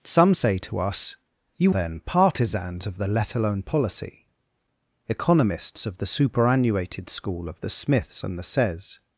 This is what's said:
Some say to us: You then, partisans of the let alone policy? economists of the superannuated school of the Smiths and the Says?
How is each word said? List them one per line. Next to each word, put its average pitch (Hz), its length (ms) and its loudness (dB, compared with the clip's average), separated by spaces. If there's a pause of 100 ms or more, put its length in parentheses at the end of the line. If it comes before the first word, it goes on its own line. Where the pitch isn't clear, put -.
Some 185 300 6
say 101 280 2
to 101 200 -6
us: - 360 -4 (420)
You 185 180 4
then, 85 320 0
partisans 98 880 0
of 92 100 -8
the 98 100 -2
let 104 280 0
alone 104 280 0
policy? - 600 -4 (880)
economists 117 760 2
of 95 100 -8
the - 80 -4
superannuated 117 1040 0
school 87 400 -6
of 82 120 -12
the - 80 -8
Smiths - 540 -2
and 95 140 -6
the 87 60 -6
Says? 92 560 -2 (180)